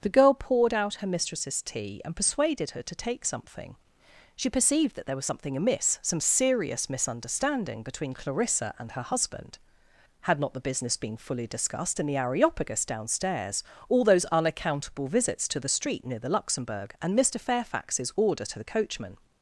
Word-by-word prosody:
The 205 - -1
girl 270 +5 +9
poured 240 -3 +2
out 205 -1 0
her 200 - -7
mistress's 165 -6 -1
tea, 105 -2 -8
and 165 - -8
persuaded 290 - +2
her - - -9
to 185 -2 -10
take 240 - -5
something. - - -6 0.6
She 260 - -1
perceived 285 +3 +4
that - - -10
there 135 - -4
was 135 +1 -4
something 135 -2 -4
amiss, 255 - +3
some 170 -5 0
serious 260 - +3
misunderstanding 130 - -2
between 130 +1 -7
Clarissa 215 - 0
and 115 -2 -12
her 130 - -6
husband. 255 - -2 0.6
Had 175 -5 +2
not 140 - -2
the 130 - -9
business 130 -3 -1
been 110 0 -8
fully 120 -1 -6
discussed 155 +9 -2
in - - 0
the 140 -1 -1
Areopagus 130 - +2
downstairs, 110 - -2 0.3
all 250 0 +5
those 195 -5 +7
unaccountable 160 -4 -1
visits 240 - +1
to - - -1
the - - -4
street 270 - 0
near 125 -3 -6
the - - -6
Luxembourg, 120 - -2
and 180 +6 -1
Mister 260 -2 +4
Fairfax's 235 - -2
order 210 +1 +2
to - - -7
the - - -9
coachman? 220 -1 -4
165 Hz, 175 wpm, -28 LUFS, -, 0.6 s, girl